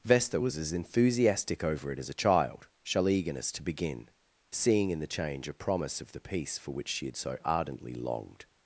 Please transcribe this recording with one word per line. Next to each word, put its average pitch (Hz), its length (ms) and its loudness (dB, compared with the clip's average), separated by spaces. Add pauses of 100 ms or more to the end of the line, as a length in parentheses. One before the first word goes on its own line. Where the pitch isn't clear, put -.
Vesta 120 380 4
was 76 160 -2
as 78 160 -4
enthusiastic 113 880 2
over 73 280 -2
it 67 80 -6
as 65 100 -8
a 69 40 -8
child, 85 560 2 (120)
shall 95 260 0
eagerness 82 440 0
to - 100 -10
begin, 73 480 -4 (420)
seeing 104 380 4
in 82 100 0
the 76 60 -2
change 71 420 -4
a 71 60 -8
promise 87 480 -2
of - 100 -14
the - 80 -12
peace - 380 -6
for - 160 -10
which 67 160 -6
she - 160 -4
had 64 100 -8
so 64 300 -6
ardently 73 480 -2
longed. 57 520 -6 (200)